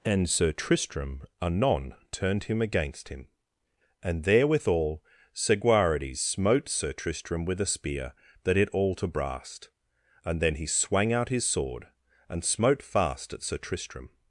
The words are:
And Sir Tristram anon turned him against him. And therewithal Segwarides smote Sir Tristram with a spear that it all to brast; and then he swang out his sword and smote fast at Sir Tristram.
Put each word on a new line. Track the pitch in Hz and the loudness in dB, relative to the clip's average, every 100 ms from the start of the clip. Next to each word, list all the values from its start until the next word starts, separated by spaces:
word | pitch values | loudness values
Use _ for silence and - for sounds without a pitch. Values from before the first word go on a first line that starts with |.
And | 113 98 87 | 2 2 2
Sir | - 85 | 2 2
Tristram | - - 170 - 76 69 67 - _ | 0 0 0 0 -6 -8 -8 -14 _
anon | 87 87 131 82 65 - _ | -2 2 2 0 -2 -14 _
turned | - 95 101 | -4 -2 -2
him | - 110 | -2 -2
against | 113 95 73 - - | 0 0 -2 -6 -14
him. | 69 65 _ _ _ _ _ _ _ | -14 -14 _ _ _ _ _ _ _
And | 92 85 | -4 -2
therewithal | 80 110 147 151 - 82 78 78 _ _ _ | 4 6 6 2 2 2 0 -4 _ _ _
Segwarides | - - 104 117 110 87 76 67 64 | -6 0 2 6 6 4 2 -2 -6
smote | - - 95 135 - | -4 0 2 2 2
Sir | - 73 | -4 -4
Tristram | - 85 80 - 82 | -4 -6 -6 -6 -4
with | 82 92 | -2 -2
a | |
spear | 101 - 73 69 64 - - - | -2 -2 -4 -6 -6 -12 -20 -6
that | - 95 | 2 4
it | 101 | 4
all | 95 98 | 2 0
to | 90 92 | 0 -2
brast; | 76 69 65 - - - _ _ _ _ _ | -2 -2 -6 -10 -18 -20 _ _ _ _ _
and | 87 82 | -4 0
then | 80 | 0
he | 76 | 0
swang | 78 - - 98 110 | -2 -2 2 2 2
out | 120 120 | 0 0
his | 123 | -2
sword | - 90 67 62 - _ _ _ _ | 0 -2 -2 -6 -14 _ _ _ _
and | 85 | -6
smote | - - 117 - | -2 2 2 2
fast | - 104 82 64 - | 2 2 2 -2 -10
at | - | -10
Sir | - 76 | -6 -8
Tristram. | - 90 - 65 64 _ _ | -6 -8 -8 -12 -14 _ _